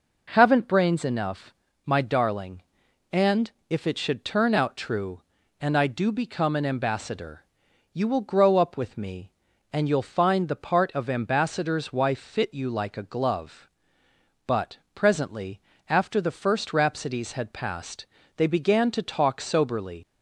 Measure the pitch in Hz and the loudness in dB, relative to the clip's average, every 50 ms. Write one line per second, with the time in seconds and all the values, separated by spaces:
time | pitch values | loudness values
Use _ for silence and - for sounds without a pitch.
0 | _ _ _ _ _ - - 214 240 226 269 247 - - 185 190 180 175 170 160 | _ _ _ _ _ 0 6 6 8 8 6 2 4 2 2 4 4 4 2 2
1 | - 135 123 117 104 95 95 - - - _ _ _ _ _ _ _ 147 139 139 | 0 -2 -2 -2 -2 -4 -6 -8 -14 -20 _ _ _ _ _ _ _ 0 0 0
2 | 135 110 139 127 120 113 104 101 95 92 92 95 _ _ _ _ _ _ _ _ | 2 2 2 2 2 2 0 -4 -8 -12 -14 -16 _ _ _ _ _ _ _ _
3 | _ _ - 180 196 196 202 220 233 - _ _ _ _ 160 156 - 165 151 - | _ _ 0 2 2 2 2 2 0 -2 _ _ _ _ -6 -2 -2 -4 -4 -2
4 | - - 139 113 _ - - 208 226 233 220 165 131 123 _ - - - 117 104 | -2 -4 -4 -4 _ -4 0 0 2 2 2 2 0 0 _ -10 -6 -4 -2 -2
5 | 98 95 90 90 _ _ _ _ _ _ _ _ 143 147 147 147 143 139 117 - | -2 -4 -8 -12 _ _ _ _ _ _ _ _ -4 0 2 2 2 2 0 -2
6 | 185 226 214 247 240 - - - 165 151 151 151 147 139 131 123 127 113 107 104 | -2 -2 0 -2 -6 -6 -2 -2 0 0 0 0 -2 -2 -2 -2 -2 -2 -2 -4
7 | - - 113 90 87 78 76 - _ _ _ _ _ _ _ _ _ _ _ 160 | -6 -8 -10 -8 -8 -14 -14 -16 _ _ _ _ _ _ _ _ _ _ _ -4
8 | 202 226 262 262 202 - 190 196 196 196 190 185 170 - - 139 127 - - 117 | -2 0 0 -2 -2 0 4 6 6 6 6 6 4 2 0 -6 -6 -6 -6 -8
9 | 101 95 92 92 90 - _ _ _ _ _ _ _ _ - 151 151 143 147 135 | -8 -8 -8 -10 -14 -16 _ _ _ _ _ _ _ _ -4 -2 0 2 0 0
10 | 123 - - - 175 185 190 190 180 151 147 - - - 180 175 185 180 - 143 | 0 -2 0 2 2 2 2 0 0 -2 -4 -8 -4 0 2 2 2 2 -2 -6
11 | 120 127 131 120 117 - 131 143 160 160 - - 165 160 160 160 147 - - 127 | -4 -2 -2 -4 -2 0 2 0 0 0 -2 -6 -4 -2 -2 -4 -4 -4 -2 0
12 | 131 139 139 - - - - 214 220 - - 139 131 127 117 107 104 101 - 110 | 0 0 0 -2 -6 -6 -4 -4 -4 -2 -4 -6 -6 -4 -2 -2 -4 -4 -6 -10
13 | 101 _ - 120 131 127 107 85 82 80 - - - _ _ _ _ _ _ _ | -10 _ -4 -2 0 0 0 -2 -6 -14 -20 -20 -20 _ _ _ _ _ _ _
14 | _ _ _ _ _ _ _ _ _ - 127 110 90 _ - _ _ _ _ - | _ _ _ _ _ _ _ _ _ -2 -2 -2 -2 _ -12 _ _ _ _ 2
15 | - 208 196 151 139 98 104 110 98 95 98 - _ _ _ _ _ - 151 180 | 2 2 2 2 -4 -8 -6 -10 -10 -10 -10 -14 _ _ _ _ _ 0 0 0
16 | 190 - - 214 170 170 - - - 196 208 214 - - - 151 151 151 - - | 0 2 -2 0 0 0 -6 -2 0 0 0 0 -2 -2 2 2 2 2 0 -4
17 | - 139 127 120 117 - - 135 117 107 - - 127 107 87 85 - - - - | -8 -6 -4 -4 -6 -6 -6 -8 -8 -8 -8 -8 -6 -6 -6 -8 -10 -14 -16 -16
18 | - _ _ _ _ _ _ - 160 156 160 170 143 196 208 220 233 240 220 226 | -18 _ _ _ _ _ _ 0 0 2 2 0 2 2 4 4 2 2 0 -4
19 | - - - - 147 135 131 - - - - 160 151 123 120 110 98 92 87 85 | -6 -6 0 2 2 2 2 -2 -8 0 0 0 2 2 -2 -6 -6 -8 -12 -12
20 | 82 _ _ _ | -16 _ _ _